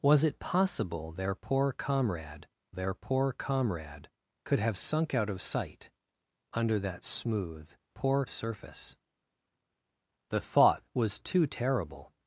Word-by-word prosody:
Was 145 +1 +7
it 155 - +1
possible 85 - 0
their 95 +3 -3
poor 135 +3 0
comrade 90 - -3 0.2
their 95 +1 -4
poor 135 +5 0
comrade 90 - -3 0.3
could - - +1
have 110 -2 0
sunk 155 - +2
out 110 -4 +1
of 95 -2 -6
sight - - +1 0.6
under 115 -2 +1
that 95 -3 -6
smooth 90 -9 -2 0.2
poor 135 +1 0
surface? 115 -2 -3 1.3
The - - 0
thought - - +5
was 110 -5 +1
too 180 -3 +3
terrible. 125 - -3
115 Hz, 120 wpm, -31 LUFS, 90-135 Hz, 1.3 s, Was